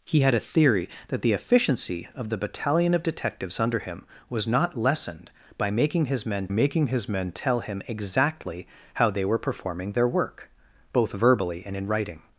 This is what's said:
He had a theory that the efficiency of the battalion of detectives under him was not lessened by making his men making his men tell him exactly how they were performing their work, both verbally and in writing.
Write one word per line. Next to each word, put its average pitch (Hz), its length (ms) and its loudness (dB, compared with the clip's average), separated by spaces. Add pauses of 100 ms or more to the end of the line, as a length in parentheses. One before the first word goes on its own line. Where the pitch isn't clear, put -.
He 151 180 2
had 135 120 4
a 117 60 2
theory 117 500 2 (200)
that 117 120 -4
the 113 120 2
efficiency 107 800 0
of 117 140 -8
the 107 80 -2
battalion 160 560 0
of 170 100 0
detectives 120 560 -4
under 117 200 0
him 90 260 -8 (240)
was 113 180 -2
not 135 300 0
lessened 113 540 -2 (260)
by 104 120 -2
making 147 360 2
his 127 200 -2
men 101 240 -2
making 143 380 2
his 117 220 -2
men 92 240 -2
tell 123 300 -2
him 101 280 -8
exactly 107 760 -2 (280)
how 113 160 2
they 98 140 -2
were 110 140 2
performing 92 540 -4
their 123 160 2
work, - 420 -4 (420)
both 117 200 2
verbally 98 520 2
and 98 100 -6
in 98 120 -2
writing. 98 360 -2 (160)